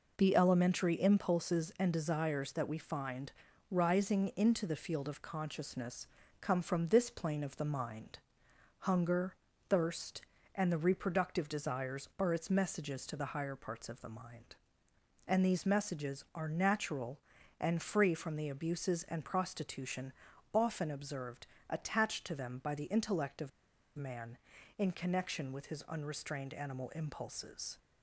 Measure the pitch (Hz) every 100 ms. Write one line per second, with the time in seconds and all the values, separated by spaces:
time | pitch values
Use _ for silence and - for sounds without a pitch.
0 | _ - 190 185 180 180 180 180 175 165
1 | 190 202 - 175 - 170 160 - 190 160
2 | 156 156 160 143 135 - 139 156 - 147
3 | 135 127 143 - - _ _ 180 170 185
4 | 196 196 196 - 214 226 175 156 - 156
5 | 143 143 - 160 151 - 143 - 120 -
6 | - - - _ - 180 - 170 165 233
7 | 240 - 165 151 143 - 151 143 120 110
8 | - - _ _ _ _ - _ - 180
9 | 170 175 185 - _ _ _ 185 165 -
10 | - - - _ _ - 185 165 170 185
11 | 196 175 170 - 151 151 147 131 131 139
12 | - - 185 165 - 190 185 - 147 135
13 | - 143 139 151 139 135 - 117 - 123
14 | 139 113 117 117 107 - _ _ _ _
15 | _ _ - 190 185 180 190 202 - 156
16 | 143 139 - 165 156 160 190 208 - 139
17 | 120 143 _ - - _ 165 170 - 208
18 | 196 165 165 151 151 139 165 170 - 170
19 | - 165 - 185 180 - 147 - 131 -
20 | 135 - - - _ 220 226 - 156 143
21 | 143 139 123 120 - - - 156 - 220
22 | 220 - - 139 123 127 143 147 147 220
23 | 214 185 139 - - _ _ _ _ 147
24 | 135 120 117 127 _ - - - 196 -
25 | 180 185 180 - 135 135 - 151 - 160
26 | 147 147 - 139 135 131 143 131 131 160
27 | 151 - 120 - - - - - _ _